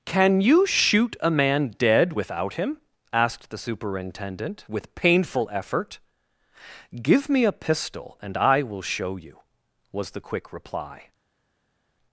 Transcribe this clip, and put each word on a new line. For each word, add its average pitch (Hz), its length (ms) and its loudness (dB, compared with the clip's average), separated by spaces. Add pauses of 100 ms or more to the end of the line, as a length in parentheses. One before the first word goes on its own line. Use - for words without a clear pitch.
"Can 190 360 4
you 311 240 6
shoot 233 560 2
a 165 100 2
man 139 460 2
dead 123 360 4
without 95 420 -4
him?" 269 260 -6 (320)
asked 117 380 0
the 107 80 -10
Superintendent, 98 1120 -8
with 107 260 -8
painful 170 560 2
effort. 104 500 -6 (1000)
"Give 190 300 2
me 269 140 2
a 202 160 0
pistol - 600 -6
and 98 160 -8
I 123 260 4
will 104 200 -8
show 95 340 -6
you," 78 240 -16 (520)
was 98 180 -6
the 101 100 -10
quick - 320 -8
reply. - 560 -10 (1040)